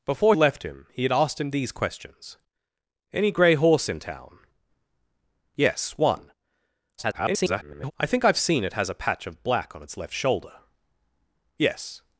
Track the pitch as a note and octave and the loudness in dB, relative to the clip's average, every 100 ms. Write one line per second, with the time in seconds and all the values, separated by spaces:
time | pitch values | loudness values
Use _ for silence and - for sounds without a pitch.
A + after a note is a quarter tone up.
0 | - C#3 G#3+ D#3+ D3+ - - C#2 - - | -4 2 4 6 4 2 -12 -12 -14 -4
1 | B2+ C3 D3+ - C#3+ C#3+ B2+ - F#2+ - | 0 2 0 -2 -4 -2 -4 -4 -4 -4
2 | - _ - - _ _ _ _ _ _ | -18 _ -20 -20 _ _ _ _ _ _
3 | _ - G#3 F3 F3 D3+ E3 D#3 - E2 | _ 0 0 4 6 6 6 4 2 -6
4 | - C#2 B1+ - _ _ _ _ _ _ | -8 -12 -16 -20 _ _ _ _ _ _
5 | _ _ _ _ _ - C3+ - - - | _ _ _ _ _ 0 0 0 -10 0
6 | D3 E2 - _ _ _ _ _ _ - | 0 0 -8 _ _ _ _ _ _ -6
7 | A2+ - F#2+ G3+ F#3 - D#2+ C#2+ C#3 _ | -6 -2 -2 -2 -2 -2 -6 -12 -12 _
8 | D3+ B3 A#3+ - - D#3 F#2 A2 F#2 F2+ | -2 2 2 2 0 0 0 -2 -4 -2
9 | - G2 F#2+ E2 A#2+ B2 D#2+ E2+ D2 - | -4 -4 -8 -8 -2 -2 -2 -16 -14 -10
10 | E2+ - C3+ G2 - - _ _ _ _ | -10 -2 0 0 -4 -20 _ _ _ _
11 | _ _ _ _ _ _ D3+ - - - | _ _ _ _ _ _ 0 0 -14 -16
12 | _ | _